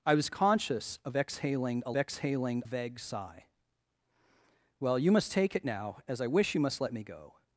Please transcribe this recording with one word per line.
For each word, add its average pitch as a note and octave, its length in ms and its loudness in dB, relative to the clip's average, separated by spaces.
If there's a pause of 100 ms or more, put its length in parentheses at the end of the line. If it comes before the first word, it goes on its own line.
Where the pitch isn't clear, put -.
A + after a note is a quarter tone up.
I D3+ 120 6
was D3+ 140 2
conscious G3 760 2
of B2+ 100 -8
exhaling B2+ 720 0
a B2 100 -4
exhaling, B2+ 680 0
vague A#2+ 380 -8
sigh. F#2 460 -10 (1300)
"Well, B2+ 220 0
you D#3+ 100 6
must G#3 220 4
take F#3+ 240 2
it - 80 -4
now G#2 420 -6
as B2 140 -4
I B2 80 -2
wish F3+ 260 2
you D#3+ 60 2
must C#3 220 0
let B2+ 100 -4
me A2 100 -6
go." D#2 360 -16 (180)